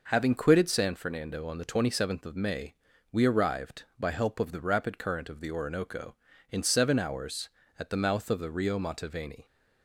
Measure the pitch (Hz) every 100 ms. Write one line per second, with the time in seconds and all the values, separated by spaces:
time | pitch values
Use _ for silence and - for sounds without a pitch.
0 | - 117 127 123 - 160 180 - 98 87
1 | 90 82 78 78 80 80 82 113 120 -
2 | 98 90 82 85 104 73 71 _ _ _
3 | _ 104 127 107 90 67 67 - - _
4 | 87 82 110 - 90 85 87 104 113 -
5 | 95 85 78 76 80 82 76 87 90 -
6 | - - _ - _ 98 - - 127 131
7 | 82 65 69 - - _ _ - - 98
8 | 98 101 - 95 82 82 98 98 85 80
9 | 82 82 76 - - _ _ _